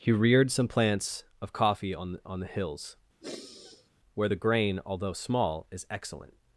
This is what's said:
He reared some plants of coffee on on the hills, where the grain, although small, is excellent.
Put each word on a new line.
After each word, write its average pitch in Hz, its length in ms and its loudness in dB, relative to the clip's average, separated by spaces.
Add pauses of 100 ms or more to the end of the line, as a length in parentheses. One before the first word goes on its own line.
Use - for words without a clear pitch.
He 117 80 4
reared 120 400 6
some 123 160 2
plants 107 580 0 (180)
of 101 100 -12
coffee 101 400 0
on 90 320 -8
on 92 140 -8
the 92 80 -6
hills, 80 500 -8 (1200)
where 104 120 0
the 98 140 0
grain, 107 460 2
although 95 260 -4
small, 90 580 -2
is - 200 -12
excellent. - 480 -12 (180)